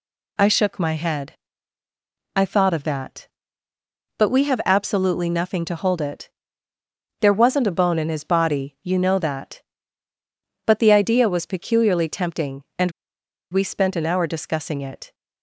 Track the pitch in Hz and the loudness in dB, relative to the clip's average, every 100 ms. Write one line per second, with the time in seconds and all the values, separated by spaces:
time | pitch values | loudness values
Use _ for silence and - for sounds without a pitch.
0 | _ _ _ - 208 - 208 - 165 160 | _ _ _ 0 2 2 -2 0 -4 -2
1 | 165 151 139 _ _ _ _ _ _ _ | -4 -4 -8 _ _ _ _ _ _ _
2 | _ _ _ - 196 208 190 160 147 139 | _ _ _ -2 0 2 2 0 -4 -6
3 | 131 - - _ _ _ _ _ _ _ | -8 -16 -20 _ _ _ _ _ _ _
4 | _ - 214 254 285 247 - 196 - 196 | _ 0 2 2 2 0 2 0 0 0
5 | 185 170 175 170 180 170 170 170 190 175 | 0 0 -2 -2 -2 -4 -4 -2 -2 -2
6 | 147 - - _ _ _ _ _ _ _ | -4 -8 -18 _ _ _ _ _ _ _
7 | _ _ 202 196 247 277 220 170 180 165 | _ _ 2 4 2 2 0 0 0 0
8 | 156 156 - 170 165 143 139 _ 180 185 | -2 -6 0 0 2 -2 -6 _ -4 0
9 | 185 190 160 135 - - _ _ _ _ | 2 0 -2 -6 -12 -20 _ _ _ _
10 | _ _ _ _ _ _ - 214 214 208 | _ _ _ _ _ _ 0 4 6 6
11 | 202 240 226 175 - 185 - 226 220 175 | 4 2 2 0 -4 -8 0 2 2 2
12 | 165 - 175 - 143 135 _ - 180 - | -2 -2 -4 -4 -6 -6 _ -4 -4 -4
13 | _ _ _ _ _ 185 196 - 190 175 | _ _ _ _ _ -2 -2 -2 -2 0
14 | 156 180 165 160 - 156 - 143 135 - | -2 -2 -2 -6 -4 -6 -4 -6 -6 -12
15 | - _ _ _ | -18 _ _ _